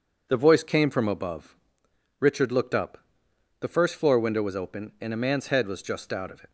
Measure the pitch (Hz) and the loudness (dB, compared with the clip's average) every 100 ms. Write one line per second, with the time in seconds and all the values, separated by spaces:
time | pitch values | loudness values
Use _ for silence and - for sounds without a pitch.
0 | _ _ _ 123 147 160 - 156 151 135 | _ _ _ 4 6 6 4 0 2 0
1 | 107 92 90 80 - _ _ _ _ _ | -2 -2 -6 -8 -14 _ _ _ _ _
2 | _ _ 143 - 123 127 117 113 87 - | _ _ 0 2 0 0 0 -4 -4 -12
3 | _ _ _ _ _ _ 143 170 170 - | _ _ _ _ _ _ -4 0 0 0
4 | 156 123 113 107 104 95 90 101 - _ | 2 2 2 -2 -2 -4 -8 -10 -14 _
5 | 117 113 127 143 - 135 101 95 - 98 | -8 -4 -2 -2 0 -2 0 -6 -6 -8
6 | - 101 92 - - | -6 -8 -8 -14 -20